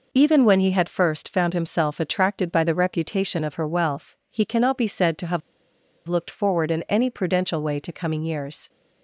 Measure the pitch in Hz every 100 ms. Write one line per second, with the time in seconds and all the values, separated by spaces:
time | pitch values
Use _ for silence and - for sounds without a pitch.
0 | _ 254 285 302 233 190 190 185 170 -
1 | 175 156 - 185 175 175 165 - 151 147
2 | 160 - 190 - 175 170 160 160 180 -
3 | 156 190 196 165 151 - 156 170 165 143
4 | - _ _ - 208 226 247 254 220 -
5 | 170 160 165 170 _ _ _ _ _ _
6 | 165 175 - - 202 175 160 160 - 208
7 | 254 - 180 180 185 156 151 147 - -
8 | 160 156 160 156 143 - - _ _ _